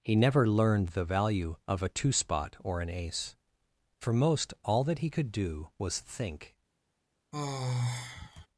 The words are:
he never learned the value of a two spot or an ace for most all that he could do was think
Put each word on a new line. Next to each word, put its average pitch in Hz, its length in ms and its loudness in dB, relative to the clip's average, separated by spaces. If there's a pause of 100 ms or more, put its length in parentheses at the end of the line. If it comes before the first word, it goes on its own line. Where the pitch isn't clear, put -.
he 110 120 2
never 127 320 6
learned 107 420 4
the 90 160 -2
value 92 520 0 (100)
of 95 160 0
a 92 60 0
two - 220 0
spot - 500 -2
or 87 200 -4
an 85 80 -4
ace 85 460 -6 (640)
for - 120 -2
most 139 400 2 (140)
all 113 200 2
that 156 140 -2
he 156 140 -4
could 135 220 -2
do 80 440 -2
was 92 220 -4
think - 580 -8 (2000)